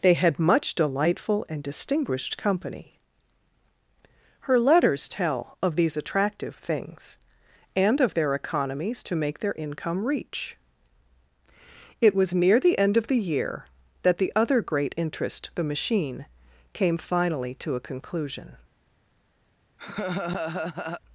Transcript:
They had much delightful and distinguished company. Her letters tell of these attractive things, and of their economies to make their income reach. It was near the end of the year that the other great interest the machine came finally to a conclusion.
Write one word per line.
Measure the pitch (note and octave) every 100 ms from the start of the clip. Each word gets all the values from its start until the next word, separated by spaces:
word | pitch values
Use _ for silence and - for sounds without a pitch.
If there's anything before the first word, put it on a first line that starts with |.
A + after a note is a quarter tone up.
They | F#3
had | D#3 F3 D3+
much | D#3+ B3 -
delightful | - D3+ C3+ D#3+ F3+ - G#3 -
and | D3+
distinguished | C#3+ - - D#4 B3 C3 - -
company. | G#3 F#3 C#3+ - - _ _ _ _ _ _ _ _ _ _ _ _ _ _ _
Her | - B3+
letters | A#3+ F4 A#3+ C#3+ -
tell | - E3+ C3 - -
of | F#3
these | D#3 E3
attractive | D3+ - G3 G#3 - B2
things, | - - D3 - - - - _ _ _ _ _
and | - G3 C#4+
of | B3
their | - D3+
economies | C#3 - D3+ C3+ C#3 F#3 B3
to | -
make | E3 D3 D3+
their | G3+
income | - D3+ D3 E3+ F3+
reach. | A3+ D4 - - - - _ _ _ _ _ _ _ _ _ _ - - - _
It | A3+
was | F#3+ F#3+
near | F3+ F3+ A#3
the | F4+ -
end | G3 G#3+
of | A3
the | B3+
year | F#3 C#3+ G#2+ C#3+ - _ _ _
that | F3+ F3
the | F3+
other | G#3+ A3+ C4
great | E3+ C#3+ C#3+ -
interest | E3 - B2+ - - -
the |
machine | D3+ D3 - A3 C#3+ B2 - _ - _ _
came | - F3+ E3
finally | - F3+ F3 D3+ B2+
to | B2+ E3
a | B2
conclusion. | - C3 - E3+ D3 - - - _ _ _ _ _ _ _ _ _ _ _ _ - - F#3 F3+ F3 F3+ E3 E3+ E3 G3 E3+ E3+ _